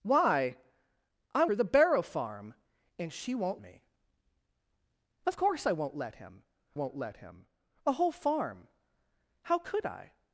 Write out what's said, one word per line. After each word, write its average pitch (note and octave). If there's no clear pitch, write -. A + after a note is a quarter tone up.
"Why, F#3+
I D4+
her G#3
the A3+
Barrow C#4
Farm G#2+
and E3
she B3
won't G3
me." F#2
"Of F4+
course F4+
I G3+
won't D3
let B2
him F#2
won't C3+
let A#2+
him. F2
A C#4+
whole E4
farm. D#3
How E4+
could F#4
I?" F#2